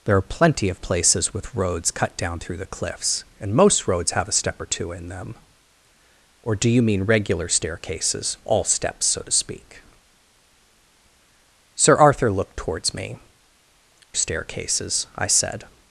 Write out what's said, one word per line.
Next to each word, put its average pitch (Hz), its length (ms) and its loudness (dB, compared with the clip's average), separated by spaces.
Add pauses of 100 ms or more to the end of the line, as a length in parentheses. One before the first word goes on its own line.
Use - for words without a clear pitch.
There 101 120 4
are - 180 -2
plenty 151 320 4
of 87 140 -4
places - 520 0
with - 200 -8
roads 90 380 -2
cut - 260 -4
down 85 220 -6
through 87 180 -10
the 95 80 -8
cliffs, - 580 -6 (160)
and 101 140 -4
most 185 340 4
roads 87 240 0
have 92 160 0
a - 100 -2
step - 220 -2
or - 60 -8
two 85 260 -6
in 87 180 -10
them. 95 260 -10 (1040)
Or 110 140 -2
do 117 140 2
you 120 120 6
mean 104 220 2
regular 101 440 2
staircases, - 960 -4
all 101 200 2
steps, - 420 -2
so - 160 0
to - 80 -14
speak?" - 540 -4 (1900)
Sir - 220 6
Arthur 139 340 6
looked 95 260 -4
towards - 380 -6
me. 104 220 -10 (960)
"Staircases," - 1040 -4
I 92 140 -2
said. - 380 0 (240)